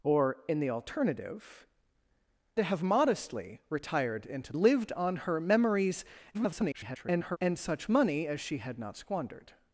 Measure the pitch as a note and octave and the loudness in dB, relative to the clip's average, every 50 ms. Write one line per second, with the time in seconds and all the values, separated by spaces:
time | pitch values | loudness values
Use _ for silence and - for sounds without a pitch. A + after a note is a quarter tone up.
0 | - C#3+ D3 D3 C#3 C3 C3 - - - D#3 D3+ D3 C3 A#2 A#2+ - - - D#4 | 4 4 4 6 4 4 2 -2 -4 -2 0 0 0 0 -2 -2 -6 -6 -2 0
1 | C#4 F#3+ B2+ - F#2+ F#2 - G#3+ - - - - - _ _ _ _ _ _ _ | 0 2 0 -2 -6 -10 -10 -12 -14 -18 -20 -20 -20 _ _ _ _ _ _ _
2 | _ _ _ _ _ _ _ _ _ _ _ A3+ G3+ E3 G3 D#3 F3 F#3 G3+ B3 | _ _ _ _ _ _ _ _ _ _ _ 0 0 2 0 0 2 4 4 6
3 | D#4 C#4 G#3+ - - - C3 A2 E2+ F2 G#2 - _ _ D#3 D3 - - D#3+ D3+ | 6 4 2 0 -4 -8 -8 -8 -8 -8 -14 -16 _ _ -6 -4 -4 -2 -2 0
4 | C3 A#2 A2+ A2 G#2+ - C3+ C3+ B2 - B2+ D3+ F#3+ A#3 C#4+ B3+ A3 - - - | 0 0 -2 -6 -6 -8 -8 -8 -8 -6 -2 4 6 6 6 6 0 -4 -4 -2
5 | F3+ F3+ F#3 C#3+ - F#3 E3 D#3+ E3 F3+ G#3+ A#3 A#3 A3+ G#3 G3 G3 F#3 F3 - | -2 -2 -2 -2 -2 -2 -2 -2 2 4 4 4 6 4 2 2 2 0 -2 -4
6 | - - - - - - _ G#3 A#3 G3+ - - A3+ D#3+ C3+ - - - C3 - | -10 -16 -20 -20 -20 -10 _ -2 -2 -2 0 0 -2 -2 -2 -6 -10 -10 -10 -8
7 | - - F3 F3 E3+ - F3+ - F3+ F3+ F3 - - - D#3+ - - - A3 C#4 | -2 0 0 0 0 -2 -4 -2 0 -2 -2 -2 -2 -4 -4 -4 0 2 4 4
8 | C#4 F#3 C#3+ D3 E3 D3 D3 - - - D#3 B2 G#2 C3 B2 A#2+ A2+ G#2 G2 - | 4 4 2 0 -2 -4 -4 -6 -4 -6 -6 -6 -6 -8 -8 -8 -8 -10 -10 -14
9 | - _ G3+ F3+ C#3+ G#2+ - - - - - _ _ _ | -8 _ -4 -4 -4 -6 -10 -16 -18 -20 -20 _ _ _